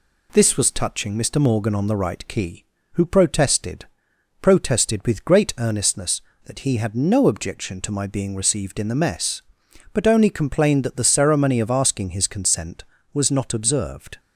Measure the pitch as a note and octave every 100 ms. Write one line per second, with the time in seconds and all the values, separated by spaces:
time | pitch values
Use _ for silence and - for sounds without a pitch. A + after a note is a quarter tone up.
0 | _ _ _ G#3 G3+ - B2+ - A2+ -
1 | G#2 G#2 A2+ D3+ C#3+ A2 G#2+ G2+ G2+ G#2
2 | F2+ - - - F2 F#2 _ _ _ -
3 | F3 G3 F3 - C3+ - F2 E2+ - _
4 | _ _ _ _ - F#3+ - B2+ - G#2
5 | - A2 - F#3+ G#3 - A#2 G#2+ - -
6 | F2+ - _ _ - G#2 C#3 A#2+ A2+ A2
7 | D#3 B3+ G#3+ G#2 - - - F#2 - G2+
8 | G2 G2+ G2 G2 F#2+ G#2+ F#2+ - G#2+ B2+
9 | D#3+ F2 - - _ _ _ - - G#3+
10 | A3 A3+ G#3+ - C#3+ - D3 C#3+ C3 -
11 | A#2 - C#3+ D3 C#3 B2 G#2+ B2+ C3 -
12 | F#2+ F#2+ - G2+ F#2 - E2 - - _
13 | _ C#3+ C3+ C#3 - A#2+ A2+ D3 D2 C2+
14 | - - _